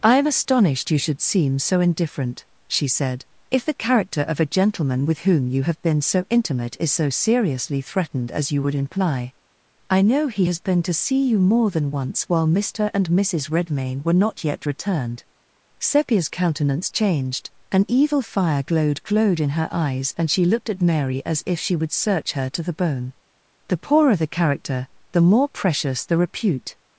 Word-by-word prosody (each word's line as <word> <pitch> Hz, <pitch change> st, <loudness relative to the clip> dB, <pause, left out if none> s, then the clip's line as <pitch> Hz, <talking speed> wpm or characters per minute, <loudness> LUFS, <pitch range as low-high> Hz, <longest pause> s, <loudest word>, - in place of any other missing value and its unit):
"I 230 Hz, +4 st, +7 dB
am 285 Hz, -, +3 dB
astonished 245 Hz, -, +2 dB
you 155 Hz, -, +3 dB
should 145 Hz, 0 st, -2 dB
seem 140 Hz, -8 st, +2 dB
so 180 Hz, +6 st, +2 dB
indifferent," 160 Hz, -8 st, -2 dB, 0.2 s
she 145 Hz, -, +1 dB
said, 130 Hz, 0 st, -1 dB, 0.3 s
"if 260 Hz, +1 st, 0 dB
the 305 Hz, -, 0 dB
character 225 Hz, -, 0 dB
of 155 Hz, +1 st, -3 dB
a 160 Hz, -, +2 dB
gentleman 150 Hz, -8 st, 0 dB
with 160 Hz, 0 st, -1 dB
whom 165 Hz, -9 st, +2 dB
you 135 Hz, +1 st, -1 dB
have 165 Hz, -2 st, -3 dB
been 155 Hz, -3 st, +1 dB
so 180 Hz, +5 st, +1 dB
intimate 140 Hz, -, -1 dB
is 160 Hz, -4 st, +1 dB
so 150 Hz, -1 st, +2 dB
seriously 145 Hz, -, 0 dB
threatened 135 Hz, -7 st, -4 dB
as 150 Hz, 0 st, -2 dB
you 140 Hz, -1 st, 0 dB
would 145 Hz, 0 st, -1 dB
imply. 140 Hz, -4 st, -2 dB, 0.6 s
I 190 Hz, 0 st, +4 dB
know 275 Hz, +8 st, +3 dB
he 205 Hz, -6 st, 0 dB
has 175 Hz, -1 st, 0 dB
been 180 Hz, -1 st, 0 dB
to 175 Hz, -, -2 dB
see 265 Hz, -, +1 dB
you 225 Hz, -5 st, +2 dB
more 215 Hz, +3 st, +3 dB
than 150 Hz, -5 st, -1 dB
once 140 Hz, -3 st, -3 dB
while 165 Hz, -2 st, +2 dB
Mister 205 Hz, +5 st, 0 dB
and 195 Hz, -4 st, 0 dB
Missus 175 Hz, -4 st, +1 dB
Redmain 145 Hz, -5 st, -3 dB
were 170 Hz, -, +1 dB
not 195 Hz, 0 st, +1 dB
yet 150 Hz, 0 st, -3 dB
returned." 145 Hz, -5 st, -3 dB, 0.6 s
Sepia's 240 Hz, -, +2 dB
countenance 155 Hz, -3 st, -1 dB
changed; 140 Hz, -12 st, -1 dB, 0.2 s
an 195 Hz, +1 st, +4 dB
evil 285 Hz, +4 st, +2 dB
fire 170 Hz, -, -1 dB
glowed 150 Hz, -2 st, 0 dB
glowed 210 Hz, -4 st, +2 dB
in 145 Hz, -2 st, 0 dB
her 160 Hz, +2 st, -2 dB
eyes, 135 Hz, -4 st, -2 dB
and 165 Hz, -1 st, -1 dB
she 175 Hz, +4 st, +3 dB
looked 225 Hz, +6 st, 0 dB
at 190 Hz, -4 st, -3 dB
Mary 140 Hz, -6 st, 0 dB
as 155 Hz, -2 st, -1 dB
if 175 Hz, -3 st, -2 dB
she 180 Hz, -, 0 dB
would 160 Hz, 0 st, -3 dB
search 195 Hz, -7 st, 0 dB
her 135 Hz, -2 st, -3 dB
to 165 Hz, +5 st, -4 dB
the 175 Hz, +1 st, -4 dB
bone. 135 Hz, -7 st, -3 dB, 0.6 s
The 180 Hz, -, +1 dB
poorer 285 Hz, -, +4 dB
the 160 Hz, -1 st, -1 dB
character, 140 Hz, -5 st, -2 dB, 0.2 s
the 175 Hz, -, +3 dB
more 215 Hz, +11 st, +6 dB
precious 145 Hz, -, -2 dB
the 170 Hz, -, 0 dB
repute! 175 Hz, -, -1 dB
165 Hz, 190 wpm, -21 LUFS, 140-195 Hz, 0.6 s, I